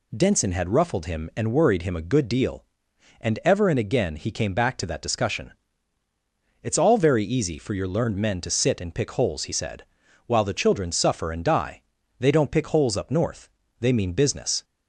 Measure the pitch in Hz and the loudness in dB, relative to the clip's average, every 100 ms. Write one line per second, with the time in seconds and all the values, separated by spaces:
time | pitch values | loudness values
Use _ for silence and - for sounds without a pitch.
0 | _ 110 185 202 104 90 87 120 175 101 | _ 0 2 2 0 -2 0 0 0 -4
1 | 85 80 80 - 110 127 160 92 92 85 | -4 -6 -6 -4 0 2 4 2 -2 -6
2 | 82 143 113 123 98 69 _ _ _ _ | 0 0 2 0 0 -4 _ _ _ _
3 | _ _ 113 110 165 196 202 131 104 131 | _ _ -4 0 2 4 4 2 0 0
4 | 90 78 113 - 107 95 120 - 87 78 | 0 -4 -8 -2 -2 0 -2 -2 -8 -6
5 | 82 - 117 - 62 _ _ _ _ _ | -6 -4 -4 -4 -12 _ _ _ _ _
6 | _ _ _ _ _ _ 113 - 175 233 | _ _ _ _ _ _ -4 2 4 6
7 | 160 120 101 127 90 76 - 101 95 95 | 6 4 2 -2 -2 -6 -6 -4 -2 -2
8 | 120 95 107 90 85 - - 107 87 - | -2 0 -2 -2 -4 -2 0 -2 -6 -6
9 | 113 - 113 71 - - 62 57 - _ | -4 0 0 -2 -6 -6 -6 -10 -18 _
10 | _ _ - 113 98 95 220 170 87 - | _ _ 0 0 0 0 0 0 -2 0
11 | 160 - 82 82 85 147 73 - _ _ | 0 -2 -6 -4 0 0 -2 -12 _ _
12 | _ _ 127 156 139 160 147 160 131 98 | _ _ 2 2 2 0 0 0 2 -2
13 | - 147 151 - - _ _ _ 123 123 | -2 0 0 -4 -20 _ _ _ 0 2
14 | 92 87 143 69 - - _ _ | 0 2 2 2 -4 -6 _ _